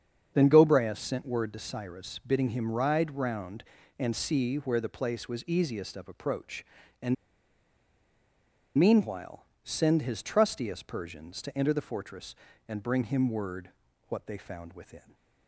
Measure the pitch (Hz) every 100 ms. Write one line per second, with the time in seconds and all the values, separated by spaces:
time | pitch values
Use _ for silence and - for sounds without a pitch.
0 | _ _ _ 143 139 156 160 143 113 104
1 | - 127 139 120 110 107 - 120 101 87
2 | 98 - 123 135 127 120 113 113 139 156
3 | 160 139 127 110 90 107 - - _ -
4 | 120 113 - 143 123 143 135 120 110 -
5 | 123 117 - 120 - 170 160 110 92 98
6 | 90 90 135 127 - - - - - _
7 | 123 127 _ _ _ _ _ _ _ _
8 | _ _ _ _ _ _ _ 139 185 226
9 | 110 92 90 - _ _ - - 156 160
10 | 127 113 - 208 214 - 113 85 - 107
11 | 85 78 80 - - 139 139 147 - 110
12 | - 92 - - - _ - 107 104 127
13 | 117 135 127 110 98 90 90 _ _ _
14 | _ 107 - 104 - 87 85 90 - 82
15 | _ _ _ _